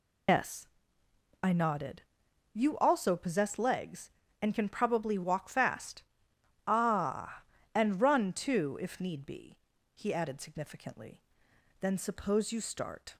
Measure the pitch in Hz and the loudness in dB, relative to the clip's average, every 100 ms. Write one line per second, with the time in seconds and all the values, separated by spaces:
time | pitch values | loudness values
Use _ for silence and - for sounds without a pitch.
0 | _ _ - 165 - - - _ _ _ | _ _ 4 4 2 -14 -16 _ _ _
1 | _ _ _ _ 185 175 160 143 139 - | _ _ _ _ 2 4 2 0 -6 -12
2 | _ _ _ _ _ 214 285 - 262 339 | _ _ _ _ _ 0 0 4 4 4
3 | - 175 180 165 202 - 247 160 - 180 | 2 0 0 0 0 0 0 0 -4 -14
4 | - _ _ _ 214 208 202 - 240 233 | -18 _ _ _ -2 0 -4 0 2 2
5 | 214 202 175 185 - 262 226 - - - | 0 -2 0 0 0 0 0 0 -12 -18
6 | _ _ _ _ _ _ - 220 233 208 | _ _ _ _ _ _ 0 2 4 2
7 | 151 - - - _ _ _ 214 214 185 | 0 -4 -10 -16 _ _ _ 2 2 4
8 | 262 285 196 - - 240 143 127 180 - | 4 4 2 -2 0 0 0 -4 -8 -6
9 | 185 151 135 - - - _ _ _ - | -6 -6 -10 -12 -14 -20 _ _ _ -8
10 | 208 165 160 131 - 160 143 - - - | -4 -2 -4 -6 -12 -10 -10 -10 -14 -14
11 | 113 - _ _ _ _ _ _ 190 190 | -18 -18 _ _ _ _ _ _ -2 -2
12 | - - 202 208 208 226 - - - 80 | -4 -6 0 2 2 -6 -6 -6 -6 -8
13 | - | -16